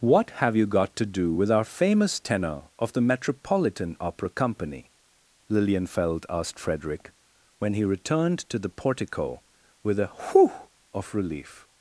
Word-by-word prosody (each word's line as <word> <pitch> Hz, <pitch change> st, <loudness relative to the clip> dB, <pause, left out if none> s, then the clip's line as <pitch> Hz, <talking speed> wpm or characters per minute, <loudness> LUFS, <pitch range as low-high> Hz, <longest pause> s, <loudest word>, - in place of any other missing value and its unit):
"What 130 Hz, -, +5 dB
have 115 Hz, -2 st, +1 dB
you 110 Hz, -1 st, +5 dB
got 100 Hz, -1 st, +1 dB
to 115 Hz, -, 0 dB
do 90 Hz, -4 st, -1 dB
with 100 Hz, +7 st, +2 dB
our 110 Hz, 0 st, +5 dB
famous 205 Hz, -, +3 dB
tenor 80 Hz, -7 st, -2 dB
of 115 Hz, +1 st, -3 dB
the 125 Hz, -, +1 dB
Metropolitan 130 Hz, -, 0 dB
Opera -, -, -5 dB
Company?" 70 Hz, -4 st, -4 dB, 0.6 s
Lilienfeld 95 Hz, -5 st, 0 dB
asked 85 Hz, -1 st, -4 dB
Frederick, 75 Hz, -1 st, -5 dB, 0.4 s
when 105 Hz, 0 st, -1 dB
he 105 Hz, +1 st, 0 dB
returned 155 Hz, -, +1 dB
to 120 Hz, -, -1 dB
the 100 Hz, -1 st, -5 dB
portico 95 Hz, -, -3 dB, 0.4 s
with 105 Hz, -1 st, 0 dB
a 100 Hz, -, +1 dB
"Whew!" 370 Hz, -1 st, +6 dB, 0.4 s
of -, -, -7 dB
relief. 85 Hz, -8 st, -6 dB
105 Hz, 145 wpm, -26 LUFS, 90-130 Hz, 0.6 s, Whew